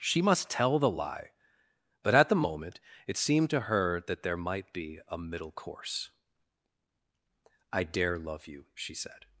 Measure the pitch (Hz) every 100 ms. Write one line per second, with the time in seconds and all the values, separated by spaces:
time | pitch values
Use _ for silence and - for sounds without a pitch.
0 | - 165 196 180 - - 127 147 139 87
1 | 71 - - _ _ _ _ _ _ _
2 | 104 123 156 180 92 78 82 - - -
3 | - - - 156 160 143 104 107 90 87
4 | - 90 90 87 87 98 95 92 80 78
5 | - 85 82 82 80 - - - - -
6 | - _ _ _ _ _ _ _ _ _
7 | _ _ _ _ _ _ _ 95 85 95
8 | 90 85 80 78 - 71 73 - - -
9 | - - - _